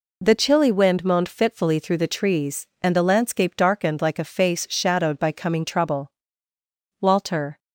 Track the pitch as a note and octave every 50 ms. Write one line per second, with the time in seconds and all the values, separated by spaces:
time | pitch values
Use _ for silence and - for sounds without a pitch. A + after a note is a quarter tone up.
0 | _ _ _ _ F#3 A3 A3 - - - C#4+ D4+ D4+ B3+ G3+ F#3+ G3 F#3 F3+ F3+
1 | E3 F#3 F3+ F3 F3 - - - A3+ A3+ _ - F3+ D#3+ D#3 D#3 - - F3 D#3+
2 | E3 D#3+ - - - G3 F#3 D#3 C#3+ C#3+ C#3 - - _ _ _ - F#3 F3 F3
3 | F3 F3+ F#3+ A3 B3 - - - F#3+ F3+ _ - F#3 F#3 G3+ _ - D#3+ D#3 D3
4 | E3+ D#3 - - D#3+ - - - F#3 F3+ E3 - - _ - - - F#3 F3+ F3+
5 | E3 D#3 D3 - E3+ D#3 D3+ - - F3 E3+ D#3+ D#3+ - - F3+ E3+ D#3 D3 C#3
6 | C#3 - _ _ _ _ _ _ _ _ _ _ _ _ _ _ _ _ _ _
7 | - F#3+ F#3+ G3+ _ - F3+ D3+ D3 C#3+ D3+ _ _ _